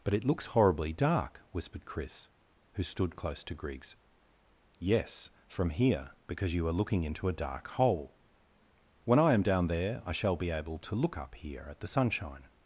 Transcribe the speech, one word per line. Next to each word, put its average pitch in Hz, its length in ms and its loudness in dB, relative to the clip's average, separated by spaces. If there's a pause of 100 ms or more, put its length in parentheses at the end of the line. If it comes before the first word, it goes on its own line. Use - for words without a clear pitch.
"But 98 120 0
it 110 100 -2
looks 139 220 0
horribly 85 460 6
dark," 139 480 0 (100)
whispered - 340 -6
Chris, - 440 -8 (440)
who 98 100 -2
stood 87 320 0
close - 280 -6
to - 100 -8
Griggs. 71 420 -10 (840)
"Yes, - 500 0 (180)
from 85 220 0
here, 78 420 2 (140)
because 87 300 -4
you 85 120 0
are 82 60 0
looking 92 300 0
into 78 240 -4
a 92 60 0
dark 67 340 -6
hole. 95 500 0 (840)
When 123 160 6
I 160 140 6
am 101 100 6
down 92 240 4
there 92 360 0
I 90 80 -6
shall 95 240 0
be 85 140 -2
able 80 300 -4
to - 160 -6
look 147 220 0
up 67 180 -10
here 71 340 -12
at 76 120 -14
the 104 60 -6
sunshine." 73 580 -2 (200)